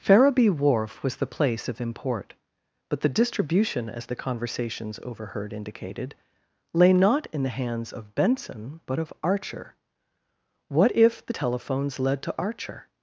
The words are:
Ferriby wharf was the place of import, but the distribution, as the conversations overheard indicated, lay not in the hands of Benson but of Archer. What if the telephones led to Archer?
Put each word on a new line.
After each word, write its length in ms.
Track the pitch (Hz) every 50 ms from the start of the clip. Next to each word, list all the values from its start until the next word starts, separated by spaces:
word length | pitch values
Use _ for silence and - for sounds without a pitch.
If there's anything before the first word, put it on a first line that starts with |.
Ferriby 480 | _ - 196 220 262 285 254 262 233 214
wharf 540 | 175 139 143 147 127 110 110 107 - - -
was 140 | 131 -
the 100 | - 131
place 420 | - - - 156 131 117 110 - -
of 100 | 117 -
import, 540 | 120 117 113 - - 135 120 107 - _ - _ _ _ _ _ _ _ _ _ _ _
but 120 | 143 135
the 60 | -
distribution, 800 | 147 131 208 240 - - - 175 139 160 190 - - - 131 113
as 200 | 113 - 117 -
the 80 | - 120
conversations 840 | - - 135 123 113 117 117 - - 120 117 - - 110 107 107 - -
overheard 500 | 127 117 - 110 98 - 107 104 104 107
indicated, 640 | 107 104 107 - - - 98 98 - 117 139 - _ _ _ _ _ _ _ _ _ _ _ -
lay 180 | 165 180 185
not 360 | 185 180 185 202 254 302 - -
in 120 | - 143 135
the 60 | 127
hands 420 | 107 127 127 120 117 117 117 -
of 260 | - 113 107 104 _
Benson 640 | - 156 214 262 262 - - - 107 107 127 156 165 _
but 140 | - 135 143
of 120 | 160 - - _
Archer. 520 | - 170 196 196 - - - - - - _ _ _ _ _ _ _ _ _ _ _ _ _ _ _ _ _ _ _ _
What 260 | 139 147 190 247 -
if 300 | 233 226 233 - - _
the 80 | -
telephones 680 | 220 - 147 123 123 123 - - 135 135 139 143 - -
led 240 | 131 131 139 139 -
to 100 | 170 -
Archer? 520 | - 180 208 233 - - - - - - _ _ _